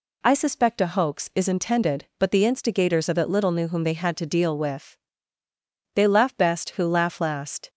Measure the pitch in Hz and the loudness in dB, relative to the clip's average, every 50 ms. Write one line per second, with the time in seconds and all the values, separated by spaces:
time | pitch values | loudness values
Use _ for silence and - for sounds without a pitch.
0 | _ _ _ _ - 240 277 - - 285 - _ 240 233 _ - 190 170 170 190 | _ _ _ _ 2 2 2 2 0 -4 0 _ 0 0 _ 0 -2 -2 0 -2
1 | 170 151 - - - - _ - 180 196 185 180 - - 240 240 220 160 139 143 | -2 -2 -2 -8 -14 -4 _ -2 0 0 -2 -2 -2 -2 -2 0 0 0 -2 -4
2 | - _ _ _ 190 185 - 196 202 233 254 - - 240 190 - 180 180 175 160 | -8 _ _ _ -2 2 2 2 2 2 0 0 -4 -2 0 0 0 2 2 0
3 | 160 - 160 170 160 - 185 208 202 185 170 170 170 165 175 165 165 160 160 160 | 0 0 -2 -2 0 0 0 0 0 0 0 0 -2 -2 -2 -2 -2 -2 -2 -2
4 | 180 175 165 - 170 147 175 170 175 165 151 147 156 143 139 135 - - _ _ | -4 -4 -4 -4 -6 -2 0 0 0 0 0 -2 -2 -4 -4 -8 -12 -18 _ _
5 | _ _ _ _ _ _ _ _ _ _ _ _ _ _ _ _ _ _ _ 196 | _ _ _ _ _ _ _ _ _ _ _ _ _ _ _ _ _ _ _ 2
6 | 208 208 202 208 247 269 _ - 180 170 170 165 - - - - 175 170 170 170 | 2 4 6 4 4 2 _ 0 0 0 0 -2 -6 -10 -4 -2 0 0 2 2
7 | 170 175 - - 170 156 151 143 143 - - - - - _ | 0 0 -2 -2 -2 -2 -2 -4 -8 -10 -12 -14 -14 -16 _